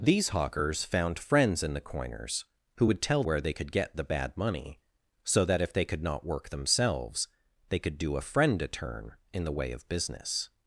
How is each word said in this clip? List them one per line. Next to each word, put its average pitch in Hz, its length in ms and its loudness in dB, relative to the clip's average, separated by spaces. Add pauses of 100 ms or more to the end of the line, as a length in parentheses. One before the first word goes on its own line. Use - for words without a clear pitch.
These 190 260 4
hawkers 76 540 0
found 85 360 0
friends 120 420 4
in 76 140 -2
the 69 40 -4
coiners, 58 680 -6 (320)
who 120 100 6
would 107 160 4
tell 147 220 2
where 78 180 2
they 76 120 -2
could 71 180 -6
get - 240 0
the 80 80 -4
bad 67 340 -2
money, 87 420 -4 (440)
so 98 220 4
that 90 180 4
if 85 100 -2
they 92 100 2
could 78 200 -4
not 78 200 -2
work 80 260 -4
themselves 69 760 0 (420)
they 90 100 0
could 76 180 -4
do 76 180 0
a 69 60 0
friend 139 400 2
a 71 60 -2
turn - 460 -8 (200)
in 87 120 -2
the 78 60 -2
way 67 200 -2
of - 180 -10
business. - 600 -4 (160)